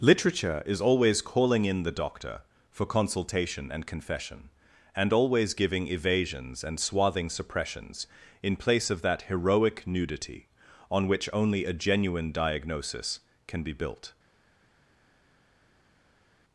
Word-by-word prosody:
Literature 75 -2 +5
is 100 -1 -1
always 120 -4 +6
calling 125 -4 +3
in 95 -2 0
the 85 - -2
doctor - - -6 0.3
for - - -3
consultation 90 -8 -1
and 80 +2 -7
confession, - - -8 0.5
and 100 +2 +2
always 115 -3 +4
giving 95 -3 0
evasions 85 -8 -1
and 80 +1 -6
swathing 95 -1 +2
suppressions 85 - -5 0.3
in 100 0 0
place 120 +4 +2
of 100 -5 -3
that - - 0
'heroic 100 +4 +2
nudity,' 90 -1 -5 0.4
on 95 0 +2
which 95 0 +1
only 105 -2 +1
a 90 - -2
genuine 90 -2 +1
diagnosis... 75 -1 -3 0.3
can - - -6
be 80 0 -6
built. - - -8
95 Hz, 120 wpm, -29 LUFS, 85-105 Hz, 0.5 s, always